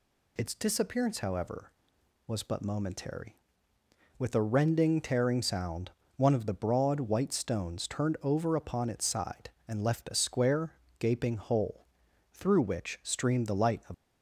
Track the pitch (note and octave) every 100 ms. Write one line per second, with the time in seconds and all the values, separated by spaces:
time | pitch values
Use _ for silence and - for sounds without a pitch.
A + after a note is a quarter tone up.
0 | _ _ _ - A2+ - G#3+ G#3+ G#3 B3
1 | B3 G#3+ G2+ F2+ E2+ - - _ _ _
2 | _ _ - A2 - - G2+ G#2 G2 F2+
3 | - - - _ _ _ _ _ _ _
4 | _ _ B2 A#2 G#2+ B2+ D#3 D#3+ D#3+ D#3+
5 | - B2 B2 B2 - G2 F2+ E2 F#2 _
6 | _ - C3+ C#3 A2 F#2+ A2 B2 C3+ C#3+
7 | A2+ G#2+ C3+ - - A2+ F2 E2+ - -
8 | D3+ D#3 C#3 D3+ E3+ D#3 - A#2+ A#2 -
9 | - A2+ - - - _ - A2 G#2+ A2+
10 | - - - - B2 D3 D#3+ _ _ _
11 | A2+ A#2+ B2 A2+ - A2+ G2 - _ _
12 | _ _ _ - F#3 G3 G#2 E2+ - -
13 | - - B2+ B2 G#2+ G2 A2+ G#2+ - -
14 | _ _